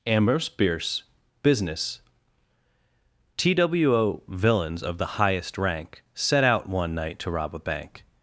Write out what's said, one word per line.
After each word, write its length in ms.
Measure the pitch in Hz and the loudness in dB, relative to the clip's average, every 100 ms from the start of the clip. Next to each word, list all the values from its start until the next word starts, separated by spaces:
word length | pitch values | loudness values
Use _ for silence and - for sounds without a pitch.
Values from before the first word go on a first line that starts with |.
| - | 2
Ambrose 420 | 110 107 151 - | 4 4 2 -4
Bierce 540 | - 98 82 - - _ _ _ _ | 0 2 2 -6 -8 _ _ _ _
Business 580 | 143 123 90 78 - - _ _ _ _ _ _ _ _ _ _ _ _ _ - | 2 2 0 -4 -8 -10 _ _ _ _ _ _ _ _ _ _ _ _ _ -2
TWO 880 | 180 185 170 170 147 117 107 78 - | 0 2 2 2 4 4 2 -2 -8
villains 540 | 95 110 110 80 85 | 0 2 2 0 -6
of 160 | - 87 | -6 -4
the 80 | |
highest 540 | 90 - 101 95 - - | -6 0 0 0 -4 -2
rank 440 | 95 82 82 - _ | -2 -2 -8 -20 _
Set 300 | - - 143 | -8 0 2
out 240 | 131 113 - | 4 2 0
one 260 | 92 85 | -2 -2
night 240 | 82 80 - | -2 -6 -6
to 120 | - | -6
rob 220 | 82 78 | -4 -4
a 60 | 80 | -6
bank. 460 | 82 76 71 - _ _ | -6 -8 -10 -20 _ _